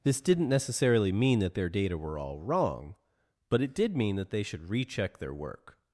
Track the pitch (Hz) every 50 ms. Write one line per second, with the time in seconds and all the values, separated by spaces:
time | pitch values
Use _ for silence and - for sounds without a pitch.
0 | _ 139 131 - - 180 180 170 170 127 135 135 - - 120 - 143 123 120 113
1 | 104 95 92 104 123 135 127 110 98 90 - 104 92 87 87 101 98 95 87 80
2 | 78 78 78 76 71 69 71 73 80 117 156 185 160 92 67 58 71 76 95 _
3 | _ _ _ _ _ _ _ _ _ _ 123 117 135 135 135 - 220 233 190 135
4 | 110 104 98 98 95 - - 107 101 - - 82 80 87 104 123 131 - - -
5 | 101 90 - - - 67 71 73 73 - - - _ - _ _ _ _